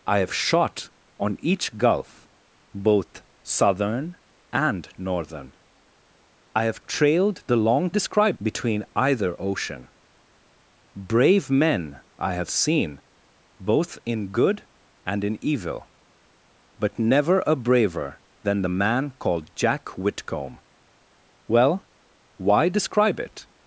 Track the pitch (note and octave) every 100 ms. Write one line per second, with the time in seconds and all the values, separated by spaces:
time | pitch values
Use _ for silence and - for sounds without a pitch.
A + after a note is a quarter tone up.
0 | - G2+ F#2 - - E3+ C3+ - - _
1 | _ - G#2 G2 D#3 F#3 - G#2+ A#2 D#2+
2 | - - _ _ _ _ _ G2+ G#2 G#2
3 | - - _ _ - - G#2 F#2+ G2+ A#2
4 | E3 F3 _ _ _ B2 D3+ F#2+ - -
5 | F#2 F2+ D#2 D#2 C2+ _ _ _ _ _
6 | _ _ _ _ _ A2 A2+ G#2+ - -
7 | D3 E3 G3+ G3+ - A#2+ A2 C3 F3+ G3+
8 | - - G#3 - G#2+ - A#2+ G#2 - -
9 | C3+ B2+ F#2+ - G2 G2 - C2+ B1+ _
10 | _ _ _ _ _ _ _ _ _ G2+
11 | F#2 A2+ C#3+ G3+ C#3+ C#3 D#3+ A2 D#2 C#2
12 | _ - F#2+ F2+ E2+ - - D#3+ E2 C#2+
13 | _ _ _ _ _ _ F#2+ A#2+ F3 -
14 | - A2+ G2 G2+ D#3 G#3 - _ _ _
15 | - G2+ G#2 G#2+ C#3 C3+ F2 A#1 - _
16 | _ _ _ _ _ _ _ - G#2+ -
17 | A2+ C3+ C#3+ F#3 - D3+ A#2 B2 G#2 E2
18 | C#2 - _ _ G#2 G2+ F#2 F#2 G2+ A#2+
19 | C#3+ - - E2+ D#2 - A#2 C#3+ - -
20 | G2 - - D#2+ C2+ B1 _ _ _ _
21 | _ _ _ _ - A2+ C3+ F#3 _ _
22 | _ _ _ - F#2+ G#2+ E3+ F#3 - -
23 | G#3+ D3 - - - _